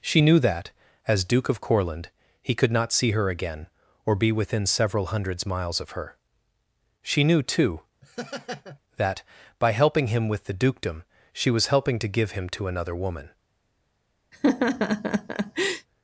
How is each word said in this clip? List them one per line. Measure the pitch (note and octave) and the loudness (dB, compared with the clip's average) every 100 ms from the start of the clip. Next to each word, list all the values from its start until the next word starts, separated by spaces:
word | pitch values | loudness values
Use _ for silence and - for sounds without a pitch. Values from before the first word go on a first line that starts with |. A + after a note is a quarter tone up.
She | - D#3+ | 4 4
knew | D3+ E3 | 6 6
that, | A#2+ E2+ - _ _ _ - | 4 0 -8 _ _ _ 0
as | G#2 | 0
Duke | F2+ B2 C3 | 2 0 2
of | A#2+ | -4
Courland, | - A2 F2 D#2+ F2+ _ _ _ | 2 2 2 -6 -10 _ _ _
he | - | -6
could | A#2 A#2+ | 0 2
not | A2+ A#2 | 2 0
see | - B2 | 0 0
her | G#2 F#2+ | 2 0
again, | F2 E2+ D#2 D#2+ _ _ _ - | -2 -6 -8 -14 _ _ _ -2
or | G2+ | 2
be | A2+ | 2
within | A2 G2+ A2 G2 | 2 -2 -2 -2
several | - A2 G#2+ F#2 | 0 0 0 -2
hundreds | A2 F#2+ F2+ G2 | -4 -4 -4 -4
miles | F#2 F2 E2+ | -4 -4 -6
of | - | -8
her. | F#2 D2+ _ _ _ _ _ _ _ _ _ | -10 -12 _ _ _ _ _ _ _ _ _
She | - - | -4 2
knew, | D3 E3+ | 4 4
too, | C3 - B2 E2 _ _ - - A#3+ C4+ - F#3 G3 C#3+ _ - | 2 0 0 0 _ _ -16 -14 -12 -12 -12 -12 -14 -20 _ -2
that, | G2 F#2+ - - - _ | -2 -2 -14 -20 -20 _
by | A#2 | 0
helping | A2 D3+ D#3 B2+ | 4 4 4 0
him | A#2 A2 | 0 0
with | G#2+ | -2
the | - | -6
dukedom, | F#2 C3 - G2 D#2+ - _ _ | 0 0 0 -8 -8 -16 _ _
she | - C3+ | -4 0
was | A2+ - | 0 2
helping | C#3 C#3 A#2 | 2 2 -2
to | A2 | -2
give | A2 G#2+ | 0 -2
him | G2+ F2+ | -2 -8
to | - G2 | -6 -6
another | F2+ F2 | -4 -6
woman. | F2 F#2+ E2 C#2+ _ _ _ _ _ _ _ _ _ _ - C#4 C4 A#3+ - A3 G#3+ - G#3 - - G3+ - G4 F4 _ _ | -4 -6 -6 -14 _ _ _ _ _ _ _ _ _ _ 0 0 2 0 0 -2 -2 -2 -6 -6 -8 -6 -4 -4 -4 _ _